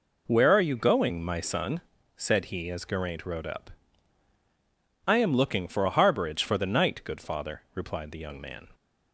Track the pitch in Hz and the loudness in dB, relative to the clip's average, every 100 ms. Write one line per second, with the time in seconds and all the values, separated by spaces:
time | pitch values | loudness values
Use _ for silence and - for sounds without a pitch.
0 | _ _ - 117 135 208 170 123 - 247 | _ _ 2 6 8 6 4 2 4 4
1 | 151 85 85 85 - 87 82 165 _ _ | 2 -2 -2 -4 -2 -4 -2 -4 _ _
2 | _ _ - 107 - 90 85 87 - 98 | _ _ 0 0 0 -8 -6 -8 -4 -4
3 | 90 82 90 82 80 - - - _ _ | -4 -6 -6 -6 -6 -8 -12 -20 _ _
4 | _ _ _ _ _ _ _ _ _ _ | _ _ _ _ _ _ _ _ _ _
5 | - 226 214 123 135 101 87 - 95 147 | 0 2 4 2 2 0 -4 0 2 4
6 | 196 127 82 78 - 98 95 120 180 - | 4 2 -4 -4 -2 0 2 2 0 -2
7 | - 78 - 76 73 73 _ - 87 82 | -10 -10 -6 -6 -6 -10 _ -10 -6 -8
8 | 76 80 76 69 69 64 - - _ _ | -8 -10 -10 -10 -12 -14 -18 -20 _ _
9 | _ | _